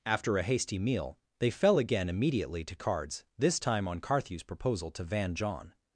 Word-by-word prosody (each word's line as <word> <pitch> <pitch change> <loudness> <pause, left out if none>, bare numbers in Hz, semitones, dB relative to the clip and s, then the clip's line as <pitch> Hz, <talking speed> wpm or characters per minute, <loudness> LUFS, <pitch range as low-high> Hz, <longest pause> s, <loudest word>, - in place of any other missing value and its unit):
After 110 -2 +2
a - - +1
hasty 120 -5 0
meal, 115 - -1 0.2
they 120 0 +2
fell 200 - +6
again 110 -7 +2
immediately 90 - 0
to - - -10
cards, - - -3
this 155 +6 +4
time 110 -7 0
(on 85 -1 -5
Carthew's 110 - -1
proposal) 100 -9 -3
to 90 - -8
Van 95 -1 -2
John. 105 +3 -5
105 Hz, 180 wpm, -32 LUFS, 90-125 Hz, 0.2 s, fell